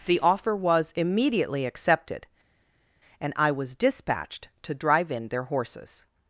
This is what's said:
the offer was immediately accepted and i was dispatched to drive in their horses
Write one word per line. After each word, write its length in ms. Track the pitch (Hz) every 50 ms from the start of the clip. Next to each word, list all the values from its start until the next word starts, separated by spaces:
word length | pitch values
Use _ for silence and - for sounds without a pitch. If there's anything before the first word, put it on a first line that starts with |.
| -
the 140 | - 180 -
offer 340 | - 170 190 202 - 226 214
was 380 | 196 185 175 165 165 160 - -
immediately 720 | 175 165 175 190 220 254 294 233 190 - - 139 139 135
accepted 600 | 123 _ - - - 165 - _ - 87 - - _ _ _ _ _ _ _ _ _ _ _ _ _ _ _ _ _ _ _
and 140 | - 143 -
i 160 | - 151 151
was 240 | 143 135 139 127 131
dispatched 720 | _ 240 269 269 - _ - 123 87 76 - - - - - _ _ -
to 120 | - 147
drive 360 | 135 165 151 147 165 180 156
in 180 | 139 117 113 107
their 160 | 123 123 127
horses 600 | 123 147 135 117 - - - - - - - - _ _ _ _